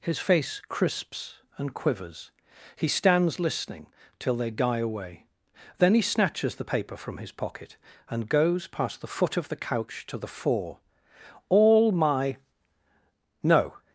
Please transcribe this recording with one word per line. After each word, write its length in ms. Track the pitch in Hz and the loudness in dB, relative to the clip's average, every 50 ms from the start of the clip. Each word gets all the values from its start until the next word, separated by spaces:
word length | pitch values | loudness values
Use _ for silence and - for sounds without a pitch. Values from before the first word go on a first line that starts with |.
His 180 | - 170 160 | -2 -4 -4
face 440 | - - - 185 165 135 - - - | -4 2 2 2 2 2 -2 -10 -14
crisps 760 | - _ - - 196 160 - - - _ - - - - - - _ _ _ | -12 _ -2 0 0 0 0 -6 -12 _ -12 -14 -14 -14 -18 -20 _ _ _
and 180 | - 143 139 127 | -8 -8 -6 -6
quivers; 560 | - - 156 120 95 92 85 82 - - - _ _ _ _ _ - - - - | -2 0 0 0 0 -6 -12 -12 -16 -20 -20 _ _ _ _ _ -20 -20 -20 -6
he 100 | - - | -4 -4
stands 540 | 147 - - - 190 180 180 180 170 - - | -2 -2 2 4 4 4 6 4 2 0 0
listening 520 | 175 156 - - - - 92 78 76 _ _ _ - _ _ _ | -2 -2 -2 -4 -8 -10 -12 -14 -14 _ _ _ -20 _ _ _
till 160 | - 135 123 | -2 -2 -2
they 120 | 120 120 117 | 0 -2 -4
die 300 | 110 110 127 123 120 117 | 0 0 0 0 2 0
away. 480 | 117 113 110 104 95 90 90 - _ _ _ _ _ _ _ - - - - _ | -2 -2 -4 -6 -8 -10 -12 -16 _ _ _ _ _ _ _ -20 -20 -20 0 _
Then 140 | 185 180 | 4 4
he 100 | 214 233 | 4 4
snatches 520 | - - - - 202 165 - - - 123 - | 2 0 0 0 0 0 0 -4 -4 -4 -4
the 100 | - | -6
paper 360 | - - - 117 101 - 101 - | -4 -2 -2 -2 -2 -4 -12 -10
from 180 | - - 92 | -10 -10 -8
his 160 | - 107 104 | -8 -10 -12
pocket, 460 | - - - 87 - - - - - _ _ - - - _ - | -6 -6 -6 -6 -6 -10 -16 -16 -20 _ _ -20 -20 -20 _ -6
and 180 | 120 117 110 110 | -4 -4 -2 0
goes 380 | 151 147 156 170 175 180 - | 2 2 4 2 0 -2 -6
past 340 | - - - 135 120 - - | -8 -4 -4 -4 -4 -4 -10
the 100 | - - | -12 -12
foot 280 | - - 185 - - 175 | -2 -2 -2 0 0 -4
of 100 | 151 - | -4 -6
the 80 | 160 | -10
couch 480 | - - - 135 117 113 - - - - - | -8 -4 -2 -2 -2 -2 -6 -10 -14 -12 -10
to 100 | - 113 | -10 -10
the 80 | 110 | -10
fore. 540 | - - - - 147 123 107 90 82 76 _ _ _ _ _ _ _ _ - - - - - _ _ | -10 -12 -4 -2 0 0 0 -4 -8 -12 _ _ _ _ _ _ _ _ -20 -20 -20 -20 -20 _ _
All 440 | 180 208 214 220 220 220 226 226 | 4 6 8 8 6 6 6 4
my 440 | 190 170 156 151 139 131 135 139 131 - _ _ _ _ _ _ _ _ _ _ _ _ _ _ _ _ _ _ _ _ | 4 2 2 2 2 2 0 -2 -4 -6 _ _ _ _ _ _ _ _ _ _ _ _ _ _ _ _ _ _ _ _
No! 340 | - 156 170 135 82 73 - - _ _ | 4 4 6 6 4 0 -8 -16 _ _